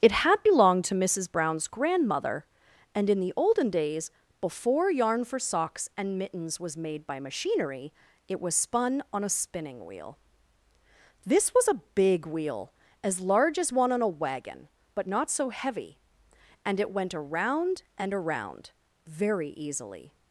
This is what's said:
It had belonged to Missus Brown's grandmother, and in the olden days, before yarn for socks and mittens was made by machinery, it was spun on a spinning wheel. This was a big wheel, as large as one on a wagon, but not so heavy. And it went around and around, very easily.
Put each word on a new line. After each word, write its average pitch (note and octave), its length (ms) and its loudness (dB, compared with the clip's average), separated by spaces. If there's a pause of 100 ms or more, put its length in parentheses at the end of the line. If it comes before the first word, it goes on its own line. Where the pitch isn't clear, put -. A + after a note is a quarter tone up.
It A3 100 10
had F4 320 4
belonged F#3+ 420 6
to G3 100 0
Missus F#3 320 0
Brown's D#3+ 400 -2
grandmother, G#3+ 800 0 (500)
and G3+ 140 2
in G3+ 100 4
the F3+ 180 -2
olden E4 320 4
days, D#3 400 -2 (320)
before C4+ 480 0
yarn A#3+ 340 0
for B3 140 -6
socks - 580 -4
and G3 220 -4
mittens F3 420 -8
was E3+ 160 -8
made D#3 300 -8
by C3+ 140 -8
machinery, C#3 720 -4 (340)
it F#3+ 140 -4
was F3 140 -2
spun B3+ 480 0 (100)
on G3+ 100 -2
a G3+ 60 -4
spinning C#3 560 -6
wheel. F#2 320 -14 (1040)
This D4+ 300 2
was B4 140 6
a D4 140 2 (120)
big F#3+ 320 4
wheel, D3+ 480 -6 (300)
as F#3 180 -2
large A#3 380 2
as F4 120 -2
one B3+ 200 2
on B3 100 0
a A3+ 60 2
wagon, C#3+ 600 -6 (260)
but F#3 140 -4
not A3 240 -2
so C4 180 -2
heavy. G#3 480 -6 (680)
And G3 160 -2
it G3+ 120 -2
went F#3 240 -4
around A3 680 -2 (140)
and G3 160 -4
around, C3 600 -6 (340)
very E3 440 -2
easily. C3 640 -10 (180)